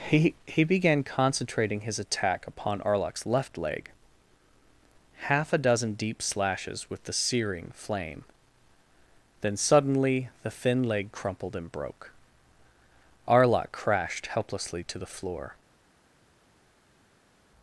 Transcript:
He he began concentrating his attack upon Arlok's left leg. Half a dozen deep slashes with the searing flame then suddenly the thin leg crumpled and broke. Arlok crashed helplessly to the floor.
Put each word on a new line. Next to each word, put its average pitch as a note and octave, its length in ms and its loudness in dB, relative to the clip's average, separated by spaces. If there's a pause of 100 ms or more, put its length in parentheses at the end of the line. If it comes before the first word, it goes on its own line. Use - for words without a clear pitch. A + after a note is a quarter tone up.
He D#3 260 4 (100)
he - 180 2
began E3 400 4
concentrating A#2+ 760 0
his G#2+ 180 -6
attack G2 480 -2
upon - 340 -4
Arlok's G2 460 0
left A#2+ 320 -2
leg. D#2 320 -4 (1300)
Half C#3+ 300 0
a E3+ 40 2
dozen A#2+ 360 4
deep A2 280 -4
slashes - 680 -2
with - 160 -12
the - 80 -8
searing G2+ 640 -2
flame F#2 480 -6 (1160)
then G#2 140 0
suddenly C3+ 720 4 (160)
the A2 80 -4
thin B2+ 320 0
leg G#2+ 300 -2
crumpled F#2 420 -6
and E2+ 160 -8
broke. - 400 -10 (1120)
Arlok A#2+ 460 6
crashed - 600 -2
helplessly F#2+ 500 -4
to - 160 -10
the F#2 80 -8
floor. E2 480 -8 (2000)